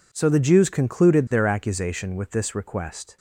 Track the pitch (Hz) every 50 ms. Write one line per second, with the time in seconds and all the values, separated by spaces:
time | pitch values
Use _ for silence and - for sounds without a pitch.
0 | _ _ _ - 160 156 147 151 131 135 170 190 190 - - - 131 120 - -
1 | 175 175 156 151 131 117 123 113 107 104 101 104 - 110 95 92 92 87 87 -
2 | - 95 92 95 101 - - 113 107 - - 104 98 - - 101 85 78 - -
3 | - - - _